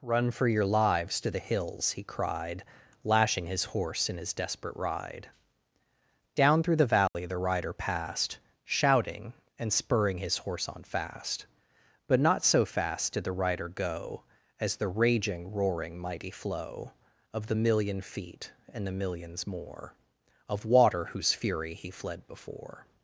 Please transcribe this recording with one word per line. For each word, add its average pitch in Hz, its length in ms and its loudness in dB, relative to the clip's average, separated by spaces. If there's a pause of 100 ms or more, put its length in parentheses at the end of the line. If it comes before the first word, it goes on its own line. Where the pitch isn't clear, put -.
"Run 120 280 4
for 127 160 2
your 107 180 4
lives 98 560 4
to - 80 -2
the 95 100 -2
hills!" - 520 -2
he - 100 -8
cried, 87 640 -4 (400)
Lashing 110 420 4
his 90 200 -4
horse 85 440 -2
in 92 80 -6
his 85 160 -6
desperate - 420 -6
ride. 85 540 -6 (1040)
Down 151 300 6
through 170 140 4
the 127 160 4
valley 95 340 2
the 90 100 -2
rider 92 340 0
passed, - 680 -4 (260)
Shouting, 107 680 2 (260)
and 113 120 -2
spurring 104 460 2
his 92 220 -4
horse - 280 -4
on 82 140 -10
fast; - 640 -6 (640)
But 127 120 4
not 165 240 2
so 120 220 4
fast 85 480 -4
did 95 120 -4
the 95 60 -2
rider 90 380 -2
go 90 540 -6 (360)
As 107 180 -2
the 107 100 -2
raging, 98 640 2
roaring, 90 480 0
mighty 90 320 -6
flow 90 640 -6 (380)
Of 110 140 -4
the 110 100 0
million 107 460 2
feet - 540 -10 (180)
and 101 160 -4
the 92 60 -4
millions 87 520 -4
more 87 500 -8 (520)
Of 104 160 -2
water 110 480 6
whose - 220 0
fury 82 400 -2
he - 160 -10
fled 87 360 -8
before. - 600 -14 (180)